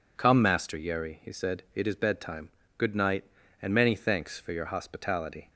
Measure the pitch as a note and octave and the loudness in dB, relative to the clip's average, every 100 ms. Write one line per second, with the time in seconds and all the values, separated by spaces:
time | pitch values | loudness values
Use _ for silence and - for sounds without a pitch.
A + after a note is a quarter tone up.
0 | _ - A#2+ B2+ G#2 F2 - D#2+ E2+ E2 | _ 2 6 6 6 2 -2 -8 -4 -4
1 | D#2+ D#2 - - F#2+ F#2 - G#2 G#2 G2 | -6 -10 -14 -6 -4 -4 -6 -4 -2 0
2 | G#2+ G2+ - D#2+ D#2 _ _ - A2+ G#2 | 0 0 -6 -10 -12 _ _ -4 -2 0
3 | G2 G2 - _ _ _ G2 G#2+ A#2+ G#2+ | 0 0 -6 _ _ _ 0 4 4 2
4 | - F#2 - - - E2+ E2 F2+ - - | 0 -2 -4 -10 -8 -6 -4 -6 -8 -8
5 | - F2 D#2+ - - | -4 -4 -4 -12 -18